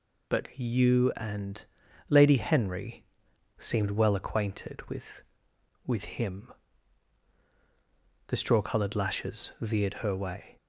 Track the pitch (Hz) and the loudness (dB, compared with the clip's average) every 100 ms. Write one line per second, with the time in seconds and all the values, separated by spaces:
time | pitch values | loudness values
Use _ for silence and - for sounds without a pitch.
0 | _ _ _ 117 - - 120 120 123 123 | _ _ _ -4 -4 -8 -2 4 4 6
1 | 123 - 107 104 98 101 - _ _ - | 2 0 -6 -6 -6 -10 -14 _ _ -20
2 | - 147 147 135 - 147 101 92 104 - | 4 6 8 6 4 2 2 -4 -8 -14
3 | _ _ _ _ _ _ - 113 101 101 | _ _ _ _ _ _ -2 0 0 2
4 | 110 98 - 110 101 - - - - 127 | 4 2 0 -2 -2 -6 -12 -14 -10 -10
5 | - - _ _ _ _ _ _ - 110 | -10 -20 _ _ _ _ _ _ -4 -4
6 | - - 110 92 117 - _ _ _ _ | -4 -6 -4 -6 -14 -20 _ _ _ _
7 | _ _ _ _ _ _ _ _ _ _ | _ _ _ _ _ _ _ _ _ _
8 | _ _ - 113 - 113 - 110 101 104 | _ _ -6 -4 2 2 2 -2 0 -2
9 | 95 - - - - - 110 110 101 - | -2 -4 -6 -6 -6 -4 -4 0 -2 -2
10 | 107 95 95 98 - - | -4 -4 -6 -8 -14 -20